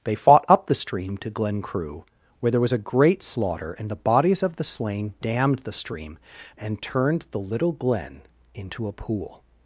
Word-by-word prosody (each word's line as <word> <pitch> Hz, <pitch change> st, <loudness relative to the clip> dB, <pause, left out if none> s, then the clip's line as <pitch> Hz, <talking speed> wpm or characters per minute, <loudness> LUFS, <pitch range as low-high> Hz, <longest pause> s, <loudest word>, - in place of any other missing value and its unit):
They 110 Hz, -, -2 dB
fought 105 Hz, -, +7 dB
up -, -, +6 dB
the -, -, +2 dB
stream 95 Hz, +2 st, -1 dB
to 110 Hz, -, -8 dB
Glen 105 Hz, -2 st, -4 dB
Crew 80 Hz, -4 st, -8 dB, 0.3 s
where 120 Hz, -, 0 dB
there 120 Hz, 0 st, +2 dB
was 120 Hz, +1 st, +3 dB
a -, -, +2 dB
great 140 Hz, -, +3 dB
slaughter, 95 Hz, -9 st, +2 dB
and 110 Hz, -, -10 dB
the 105 Hz, -, -6 dB
bodies 175 Hz, -, +3 dB
of 185 Hz, -3 st, -1 dB
the 160 Hz, -, -5 dB
slain 105 Hz, -6 st, -2 dB
dammed 125 Hz, +3 st, 0 dB
the -, -, -11 dB
stream 80 Hz, 0 st, -6 dB, 0.4 s
and 105 Hz, -1 st, -8 dB
turned 140 Hz, +8 st, -1 dB
the 110 Hz, -, -6 dB
little 115 Hz, -, -2 dB
glen 110 Hz, -, -4 dB, 0.3 s
into 100 Hz, +3 st, -9 dB
a 100 Hz, -, -8 dB
pool. 105 Hz, -1 st, -8 dB
110 Hz, 195 wpm, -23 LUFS, 100-130 Hz, 0.4 s, fought